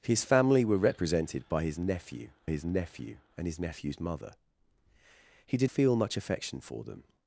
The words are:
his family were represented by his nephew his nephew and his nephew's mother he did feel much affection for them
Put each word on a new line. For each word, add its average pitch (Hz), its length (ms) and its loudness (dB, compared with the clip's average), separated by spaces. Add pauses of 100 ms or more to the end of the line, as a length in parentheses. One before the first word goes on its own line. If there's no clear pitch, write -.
his 117 220 0
family 131 420 6
were 107 120 4
represented 82 680 0
by 80 160 0
his 78 140 -4
nephew 85 520 -6 (200)
his 78 140 -4
nephew 87 540 -6 (200)
and 87 100 -6
his 82 120 -6
nephew's 80 400 -6
mother 82 340 -8 (1120)
he - 120 -2
did 131 140 2
feel 131 320 4
much 107 200 0
affection - 440 -4
for 57 240 -12
them - 200 -14 (220)